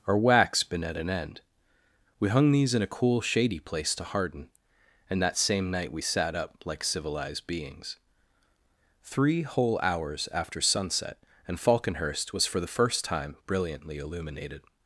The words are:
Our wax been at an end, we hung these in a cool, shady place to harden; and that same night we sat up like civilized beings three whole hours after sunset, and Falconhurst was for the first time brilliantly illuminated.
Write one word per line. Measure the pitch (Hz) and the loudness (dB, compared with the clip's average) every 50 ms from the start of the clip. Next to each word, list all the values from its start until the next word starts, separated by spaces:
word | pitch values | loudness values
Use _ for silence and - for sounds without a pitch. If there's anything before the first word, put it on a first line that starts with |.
| _ | _
Our | - 101 | 2 2
wax | 104 110 123 123 120 101 175 - - - | 4 6 8 8 8 6 6 2 -4 -4
been | - - 85 82 | -2 -4 -4 -4
at | 82 82 | -4 -4
an | 82 82 90 | -4 -2 -2
end, | 95 90 76 71 - - _ _ _ _ _ _ _ _ _ _ _ _ _ _ _ _ | -2 -2 -4 -8 -10 -16 _ _ _ _ _ _ _ _ _ _ _ _ _ _ _ _
we | 107 101 | 0 4
hung | 107 131 147 147 | 4 6 6 6
these | 143 143 139 127 120 | 6 6 4 4 2
in | 117 | 2
a | 101 | 0
cool, | - - - 123 123 120 117 | 0 0 2 2 4 4 2
shady | - - - 113 120 120 98 78 | 0 0 2 2 2 2 0 -4
place | - - - 80 78 - - | -8 -6 -6 -4 -2 -2 -4
to | - 87 | -4 -6
harden; | - - 101 95 82 73 73 71 _ _ _ _ _ _ _ _ _ _ _ _ _ | -4 -2 -2 -2 -2 -4 -10 -14 _ _ _ _ _ _ _ _ _ _ _ _ _
and | 95 95 | 0 2
that | 92 85 - | 2 0 2
same | - - - 104 98 95 92 | 0 0 2 2 2 0 0
night | 92 90 85 62 | -2 -2 -4 -4
we | - 80 | -6 -6
sat | - - - - 82 82 80 | -4 -2 0 0 0 0 -2
up | 85 78 - - _ - | -4 -6 -6 -10 _ -8
like | 85 78 - | -8 -6 -4
civilized | - - - 90 76 78 73 76 69 71 73 - _ | -4 -4 -4 -2 -4 -4 -4 -4 -6 -6 -8 -10 _
beings | - 85 82 76 67 - 80 80 - - _ _ _ _ _ _ _ _ _ _ _ _ _ _ _ _ _ _ _ _ _ _ - | -6 -6 -6 -6 -8 -12 -14 -14 -14 -14 _ _ _ _ _ _ _ _ _ _ _ _ _ _ _ _ _ _ _ _ _ _ -4
three | - 135 139 147 165 170 | 2 4 4 4 4 2
whole | 156 135 - - 123 117 113 - | -2 0 0 2 2 2 2 2
hours | - 92 87 85 80 71 73 71 - - | 2 2 0 0 -2 -4 -4 -6 -6 -4
after | - 85 82 - - 80 | -4 -4 -4 -4 -4 0
sunset, | - - - - 95 85 - - - - - _ _ _ _ _ _ | 0 2 2 2 0 0 -2 -4 -4 -6 -12 _ _ _ _ _ _
and | - 90 85 | -8 -6 0
Falconhurst | - 120 120 117 - - 87 - 82 73 71 - - - | 4 4 4 4 2 -4 -4 -2 -4 -4 -4 -6 -6 -6
was | - - - | -2 -2 -2
for | - - 95 | 0 0 -4
the | 87 | -4
first | - - - 120 123 - - - | -2 2 2 2 2 2 -4 -2
time | - 90 78 71 73 71 - _ | -2 -4 -4 -4 -6 -10 -14 _
brilliantly | - 98 95 90 82 76 69 76 78 76 73 | -2 0 0 0 -2 -4 -8 -10 -10 -10 -8
illuminated. | 71 76 85 87 80 76 71 71 - 71 - - _ _ _ _ _ | -8 -8 -8 -6 -8 -8 -8 -8 -10 -10 -12 -14 _ _ _ _ _